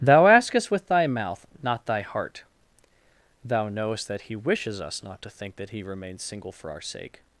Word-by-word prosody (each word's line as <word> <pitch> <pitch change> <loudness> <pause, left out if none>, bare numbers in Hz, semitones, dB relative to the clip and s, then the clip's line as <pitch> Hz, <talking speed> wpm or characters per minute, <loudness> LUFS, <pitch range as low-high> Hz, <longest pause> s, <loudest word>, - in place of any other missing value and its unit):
"Thou 145 +6 +9
askest 235 +2 +7
with 195 -1 -1
thy 175 -3 +4
mouth, 120 -7 -4 0.2
not 120 -2 -3
thy 110 -2 -1
heart. 100 - -7 1.0
Thou 115 -4 -1
knowest 110 +1 -4
that 100 0 -7
he 110 - -10
wishes 110 - -2
us - - -8
not - - -15
to - - -13
think 100 -2 -14
that 100 0 -11
he 105 -1 -10
remains 95 -1 -11
single 105 -2 -10
for - - -13
our - - -13
sake. - - -11
110 Hz, 195 wpm, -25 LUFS, 100-165 Hz, 1.0 s, Thou